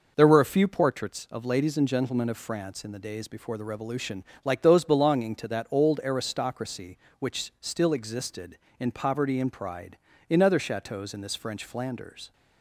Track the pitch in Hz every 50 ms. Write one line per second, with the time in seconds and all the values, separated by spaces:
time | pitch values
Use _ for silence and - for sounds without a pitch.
0 | _ _ _ - 151 151 156 151 131 - - 190 196 196 - - 170 135 - -
1 | 110 101 - - - _ - 113 117 123 123 135 143 156 143 151 143 127 135 127
2 | 131 120 127 120 117 117 113 - - - 113 107 95 95 95 - - 107 104 101
3 | 98 107 107 107 110 - - 110 - - 113 104 107 107 107 107 110 113 120 127
4 | - - 107 95 - - - - _ 139 131 - - 165 170 180 - - 151 139
5 | 143 151 147 127 113 110 107 - - 107 113 113 113 - 135 139 151 156 151 139
6 | - 135 135 127 - - - 147 123 127 - - 110 - - - 92 90 90 _
7 | _ _ _ _ - - - - - - _ _ - - - - 170 170 156 127
8 | 107 110 113 123 120 - - - 90 87 87 _ _ _ _ _ 127 123 - -
9 | - 135 131 147 143 135 131 127 131 127 - - 101 92 87 87 92 92 - _
10 | _ _ _ _ _ _ 165 170 190 196 185 151 - - 120 98 _ - 113 98
11 | 101 101 - 101 98 101 - - - 113 107 104 - - - 120 127 131 123 -
12 | - - - - - - _ _ _ _ _ _